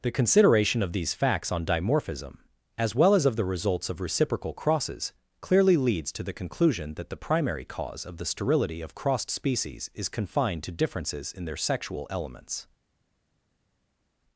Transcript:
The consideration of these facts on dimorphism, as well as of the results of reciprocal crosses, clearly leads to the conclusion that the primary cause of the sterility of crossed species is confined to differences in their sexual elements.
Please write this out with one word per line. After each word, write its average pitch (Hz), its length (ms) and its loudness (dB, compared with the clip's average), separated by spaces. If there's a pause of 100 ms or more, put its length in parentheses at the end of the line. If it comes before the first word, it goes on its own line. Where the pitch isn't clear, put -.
The 123 80 0
consideration 120 680 4
of 90 120 0
these 87 200 0
facts 117 380 0
on 85 120 0
dimorphism, 82 760 -2 (360)
as 113 200 -2
well 175 180 6
as 156 140 4
of 117 80 4
the 110 100 0
results 92 420 0
of 87 140 -6
reciprocal 92 520 -2
crosses, - 600 -2 (280)
clearly 190 360 6
leads 113 360 2
to - 100 -6
the 90 100 -4
conclusion 90 640 0
that 87 160 -8
the - 120 -10
primary 113 420 -2
cause 55 400 -8
of 85 120 -10
the 85 80 -6
sterility 101 560 0
of 80 140 -10
crossed - 340 -2
species - 640 -4
is 101 160 -6
confined 101 540 -2
to - 80 -8
differences 85 600 -4
in 90 140 -8
their 80 120 -4
sexual - 520 -4
elements. 76 580 -8 (1700)